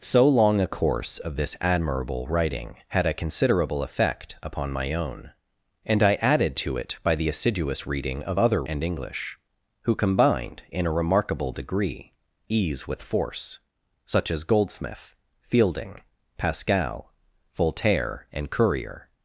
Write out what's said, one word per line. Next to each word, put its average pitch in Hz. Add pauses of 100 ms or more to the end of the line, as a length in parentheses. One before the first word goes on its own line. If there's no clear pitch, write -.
So 127
long 107
a 95
course 65
of 78
this 71
admirable 67
writing 69 (100)
had 90
a 80
considerable 80
effect -
upon 73
my 67
own; 67 (560)
and 107
I 101
added 117
to 67
it -
by 85
the 78
assiduous 78
reading 67
of 90
other 104
and 76
English, 78 (460)
who 113
combined, 95
in 87
a 82
remarkable 82
degree, - (360)
ease 90
with -
force, - (440)
such -
as 80
Goldsmith, - (260)
Fielding, 98 (340)
Pascal, 80 (400)
Voltaire, 76
and 73
Courier. 67 (160)